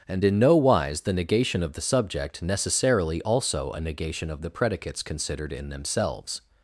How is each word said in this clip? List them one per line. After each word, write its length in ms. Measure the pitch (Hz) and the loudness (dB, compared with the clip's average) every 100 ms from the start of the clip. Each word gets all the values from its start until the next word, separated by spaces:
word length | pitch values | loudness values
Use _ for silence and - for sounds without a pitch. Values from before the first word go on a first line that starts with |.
| - | -4
And 180 | 92 | 2
in 140 | 98 101 | 4 6
no 180 | 127 170 | 6 8
wise 460 | 135 101 71 76 | 6 4 2 -4
the 100 | - | -2
negation 500 | 90 87 110 127 92 | -2 2 2 2 0
of 120 | 82 | -2
the 80 | - | -4
subject 600 | - 131 101 78 71 - | 0 0 0 -4 -6 -6
necessarily 800 | 85 98 92 - 131 113 80 82 | -4 -2 -2 0 2 2 2 -2
also 500 | 104 113 - 73 69 | 0 0 0 -4 -4
a 80 | 64 | -4
negation 500 | 82 76 80 - 80 | -6 -4 -6 -4 -6
of 120 | 76 | -6
the 80 | 82 | -8
predicates 520 | - 120 92 80 - | -2 -2 -2 -6 -10
considered 500 | - 78 - 71 76 | -8 -6 -4 -6 -6
in 180 | 64 69 | -8 -8
themselves. 720 | 69 69 - 90 67 - - _ _ | -8 -4 -2 -2 -4 -10 -12 _ _